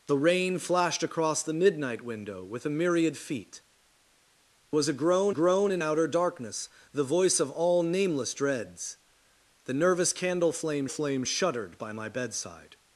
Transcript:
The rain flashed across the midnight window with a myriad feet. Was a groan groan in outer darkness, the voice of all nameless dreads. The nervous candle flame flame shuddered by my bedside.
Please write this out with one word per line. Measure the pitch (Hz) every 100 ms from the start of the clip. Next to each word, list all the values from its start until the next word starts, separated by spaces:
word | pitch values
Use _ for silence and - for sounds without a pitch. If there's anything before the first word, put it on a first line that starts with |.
| -
The | 143
rain | 160 180 185 180
flashed | - 180 175 -
across | 160 - 156 147
the | -
midnight | 156 196 156 135 117
window | 120 110 104 95
with | 92 120
a | 151
myriad | 147 175 170 160 131
feet. | - 139 90 - _ _ _ _ _ _ _ _ _ _ _
Was | 151 147
a |
groan | 135 165 185 202
groan | 156 175 190 202
in | 185
outer | 156 156 160
darkness, | 165 175 170 113 - - - -
the | 135
voice | 131 170 185 -
of | 139
all | 147 170 175
nameless | 170 185 196 143 -
dreads. | - 139 127 95 87 - - _ _ _ _ _ _ -
The |
nervous | 135 175 180 175
candle | - 180 180 170
flame | 143 160 147 135
flame | - 147 135
shuddered | 123 - 185 120 95 -
by | 110
my | 107 107
bedside. | 127 123 107 92 80 76 - _